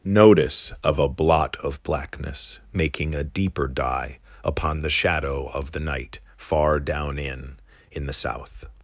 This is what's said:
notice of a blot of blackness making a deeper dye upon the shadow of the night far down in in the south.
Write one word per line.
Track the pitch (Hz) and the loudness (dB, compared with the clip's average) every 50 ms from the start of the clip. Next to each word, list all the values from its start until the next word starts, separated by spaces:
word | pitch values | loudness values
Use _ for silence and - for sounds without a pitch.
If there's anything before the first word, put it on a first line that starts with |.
| _ | _
notice | 95 98 104 107 110 101 82 67 67 - - - - - - - | 4 6 10 10 12 10 10 6 2 0 -2 -4 -4 -8 -2 0
of | 80 76 | 0 2
a | 73 73 69 | 2 0 0
blot | 65 - 80 80 80 78 76 - - | 0 0 2 4 4 4 2 -2 -4
of | - - 71 71 - _ | -6 -6 -8 -8 -6 _
blackness | - 80 71 67 - - - - - 76 - - - - - - - - | -4 -4 -4 -4 -10 -12 -10 -10 -10 -10 -10 -12 -12 -14 -16 -20 -8 -2
making | 92 80 78 - - 78 78 76 | -2 -2 -2 -2 -4 -4 -4 -2
a | 73 | -4
deeper | 73 71 - 98 98 92 - - 71 | -6 -6 -2 -2 -2 -2 0 -2 -4
dye | 67 65 67 64 64 64 65 64 65 - - - - - - - | -2 -2 -4 -2 -2 -2 -4 -6 -8 -12 -18 -20 -20 -20 -6 -6
upon | - 73 - - 78 78 78 | -4 -2 -2 -2 -2 -2 -2
the | 76 | -2
shadow | 76 - - - 92 82 76 73 69 69 69 69 69 69 | 0 0 2 2 2 0 0 -2 -4 -4 -6 -6 -6 -8
of | 71 69 69 | -8 -8 -8
the | - 80 | -8 -6
night | 78 76 69 65 64 - - - - - - | -6 -6 -6 -6 -8 -12 -16 -20 -20 -20 -20
far | _ - - 82 78 76 76 76 76 | _ -6 -2 0 2 4 4 2 2
down | 71 71 73 73 76 71 71 | 0 -4 -4 -4 -4 -6 -6
in | 73 71 67 65 65 65 64 64 - - _ - _ _ _ | -6 -8 -8 -10 -10 -14 -16 -18 -20 -20 _ -20 _ _ _
in | - 78 71 | -10 -8 -6
the | 69 67 | -4 -4
south. | - - 65 58 - - - - - - - - - | -4 -4 -4 -6 -8 -12 -16 -16 -18 -18 -18 -20 -20